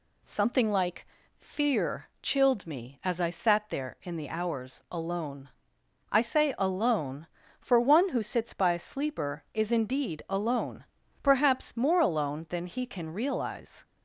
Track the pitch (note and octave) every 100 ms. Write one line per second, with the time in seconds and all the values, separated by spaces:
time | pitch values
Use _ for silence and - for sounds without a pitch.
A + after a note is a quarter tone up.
0 | _ _ - - A3+ - A3 G3+ F3+ -
1 | - _ _ _ - - D4 B3+ D#3+ A#2+
2 | - _ - C#4 C4+ A#3 E3 C#3 A#2+ C3+
3 | F#3+ E3+ F3 E3 A#3 G#3+ _ D3 C3 -
4 | - E3+ D3 E3 F3+ C#3 B2+ - _ E3+
5 | E3 F3 D3+ C#3 C3+ _ _ _ _ _
6 | _ G#3+ A#3 D4+ D4+ - F#3+ F#3 A#3 G#3
7 | C#3 C#3 D#3+ _ _ _ - A#3+ B3 D#4
8 | F#4 B3+ G#3 A#3+ - - F3+ F3 - C4+
9 | D4 D4 C#3+ D3 _ A3 G#3 A#3 G#3+ C4+
10 | B3 D#3 - G3 G#3+ B3 C#3+ A2 - _
11 | _ _ C#4+ C4 C#4+ C4 - - C4+ F4+
12 | A#3 D#3 C#3+ D3+ D#3+ F3 F3 - B3 F#3+
13 | D#3+ E3+ C4+ G3 A#2+ G2+ - - - _